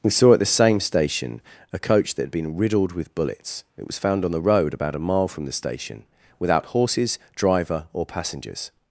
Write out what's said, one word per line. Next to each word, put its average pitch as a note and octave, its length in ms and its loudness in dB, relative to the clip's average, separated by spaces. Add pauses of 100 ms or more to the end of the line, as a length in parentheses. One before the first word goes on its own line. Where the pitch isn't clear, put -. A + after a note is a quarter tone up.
We G#2+ 60 4
saw B2 240 8
at A2 60 6
the G2+ 80 2
same A2 320 4
station D2+ 600 -2 (300)
a - 60 -8
coach - 380 0
that C2+ 80 -4
had C2+ 80 -6
been D#2+ 260 -4
riddled G2+ 360 0
with E2+ 200 -8
bullets; - 500 -6 (140)
it - 80 -12
was - 140 -12
found G2 260 0
on F2 60 -2
the E2 100 -2
road F2 320 2
about D2 220 -4
a D#2 100 -6
mile F#2+ 220 2
from D#2 180 -8
the C2+ 60 -8
station, A#1+ 540 -10 (340)
without F2 340 0
horses, A#2+ 460 0 (160)
driver F2 580 0
or E2+ 140 -4
passengers. - 640 -10 (180)